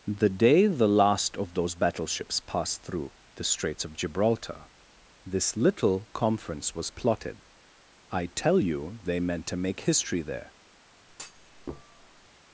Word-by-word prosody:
The 105 0 +2
day 120 - +6
the 155 - +3
last 100 0 +4
of 95 -3 -5
those 85 0 -2
battleships - - -1
passed - - -3
through 70 - -7 0.2
the - - -9
Straits - - 0
of 80 - -12
Gibraltar, 100 +7 -2 0.6
this 95 -1 0
little 95 +3 +2
Conference 110 - -2
was - - -5
plotted. - - -3 0.7
I 90 -2 -2
tell 155 - +2
you 80 - -2
they 85 0 -2
meant 85 -2 -3
to 90 - -4
make 95 +1 -4
history 155 - +2
there. 75 - -10
95 Hz, 130 wpm, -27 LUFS, 85-110 Hz, 0.7 s, day